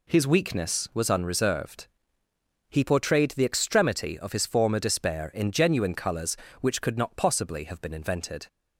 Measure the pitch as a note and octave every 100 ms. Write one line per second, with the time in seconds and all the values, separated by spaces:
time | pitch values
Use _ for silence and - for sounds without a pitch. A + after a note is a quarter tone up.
0 | _ F3 C3+ F3+ - G2 E2 - - A2
1 | A#2 F#2+ F2 F2 G#2+ D#2 - - - _
2 | _ _ _ _ _ _ _ D3 C3+ C#3
3 | - D3+ D3 - B2+ - - A3 E3 -
4 | E2 D#2+ G2 G#2+ - A#2+ A2 G#2+ G#2+ -
5 | F#2 D#2 D#2 G#2 G#2 G2+ E3 C#3+ G2 E2+
6 | G2 E2 E2+ - - - C3 - - A#2
7 | A#2 - F#3 - F2 D#2 D#2 F2+ D#2+ D#2
8 | D#2 F2 - D2 - _ _